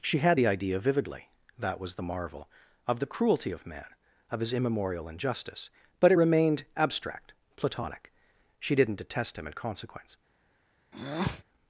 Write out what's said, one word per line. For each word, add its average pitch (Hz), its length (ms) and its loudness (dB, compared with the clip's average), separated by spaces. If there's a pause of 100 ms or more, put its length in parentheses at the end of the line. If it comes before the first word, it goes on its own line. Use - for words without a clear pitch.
She - 140 0
had 160 220 4
the 131 100 4
idea 95 340 2
vividly 98 520 -2 (260)
(that 95 220 -4
was 90 160 -8
the 92 100 -6
marvel) 85 460 -6 (360)
of 120 120 0
the 135 100 -2
cruelty 202 420 0
of 85 140 -8
man, 76 220 -12 (440)
of 113 100 -2
his 113 120 0
immemorial 101 560 0
injustice; - 640 -8 (280)
but 180 120 8
it 185 60 8
remained 160 520 4 (100)
abstract, - 560 -4 (240)
platonic; - 560 -4 (460)
she - 160 -2
didn't 110 240 4
detest - 400 -6
him 78 80 -10
in 76 80 -10
consequence. - 600 -10 (1500)